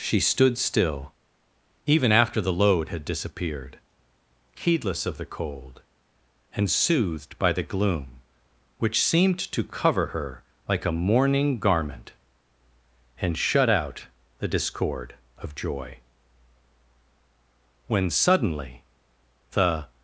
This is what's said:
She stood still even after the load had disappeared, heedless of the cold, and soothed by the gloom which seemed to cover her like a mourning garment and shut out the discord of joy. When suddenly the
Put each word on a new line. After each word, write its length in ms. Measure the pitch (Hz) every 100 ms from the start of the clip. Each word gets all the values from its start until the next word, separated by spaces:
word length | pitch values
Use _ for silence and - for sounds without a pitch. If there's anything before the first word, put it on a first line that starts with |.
She 160 | - 104
stood 380 | - - 131 120
still 560 | - - 85 71 69 _ _ _ _ _ _ _
even 260 | - 151 123
after 300 | 107 120 110
the 100 | 92
load 380 | 90 101 90 78
had 160 | 85
disappeared, 760 | 76 80 - - 85 73 65 - _ _ _ _ _ _ _ -
heedless 480 | 170 165 117 82
of 120 | - 78
the 100 | 82
cold, 560 | - 78 69 65 64 _ _ _ _ _ _ _
and 180 | - 101
soothed 680 | - - 160 95 80 - -
by 160 | 90
the 160 | 85 80
gloom 540 | 95 104 82 65 62 _ _ _ _ _ _
which 240 | 110 -
seemed 340 | - 165 190 185 -
to 120 | -
cover 440 | - - 165 107 80
her 360 | 82 71 65 _ _ -
like 180 | 95
a 140 | 92 82
mourning 600 | 90 117 139 139 147 120
garment 540 | 101 85 76 65 - _ _ _ _ _ _ _ _ _ _ -
and 180 | 92 80
shut 320 | - 139 123
out 380 | 95 73 - - _ _ _
the 80 | 92
discord 680 | 90 - - 87 67 64 - _ -
of 180 | 76
joy. 440 | 71 87 69 64 62 _ _ _ _ _ _ _ _ _ _ _ _ _ _ _ _ _ _
When 240 | - 104 92
suddenly 720 | - - 185 107 76 65 64 _ _ _ _ _ _ _
the 400 | - 90 80 73 _